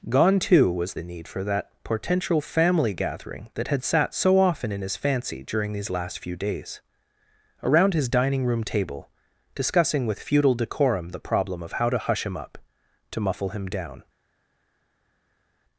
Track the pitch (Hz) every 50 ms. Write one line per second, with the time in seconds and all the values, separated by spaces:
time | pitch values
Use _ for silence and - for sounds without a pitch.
0 | - - 117 131 160 190 196 190 - - 185 156 120 92 87 87 87 92 - -
1 | 82 87 87 82 82 - - 101 98 104 101 101 - _ _ _ _ - 117 110
2 | - - 180 185 - - 175 156 - - - 165 165 175 180 170 135 110 95 80
3 | 95 80 73 87 - - - - - - _ - 120 - 147 131 - - - 156
4 | 139 - - - - 185 190 190 190 185 165 - - 110 101 98 98 95 - -
5 | - 143 135 123 - - - 65 67 - - 110 104 104 104 101 101 98 92 90
6 | 87 90 - - - 90 90 87 95 104 95 78 - - - - _ _ _ _
7 | _ _ _ _ _ _ _ _ _ _ _ _ - 127 143 160 190 202 170 165
8 | 135 120 127 123 131 139 139 135 127 123 120 117 110 - - 107 95 - 69 71
9 | - _ _ _ _ _ _ _ _ _ _ - 135 - - 180 160 - - 143
10 | 127 110 104 - - - 143 147 143 135 123 117 120 - - - 143 131 110 90
11 | 85 87 87 87 _ - 113 101 92 92 90 85 85 82 - - 120 120 123 120
12 | - - 110 - - 101 92 78 69 - - - - _ _ _ _ _ _ _
13 | _ _ - 117 107 98 90 - 101 92 101 107 98 95 95 95 87 71 65 67
14 | - _ _ _ _ _ _ _ _ _ _ _ _ _ _ _ _ _ _ _
15 | _ _ _ _ _ _ _ _ _ _ _ _ _ _ _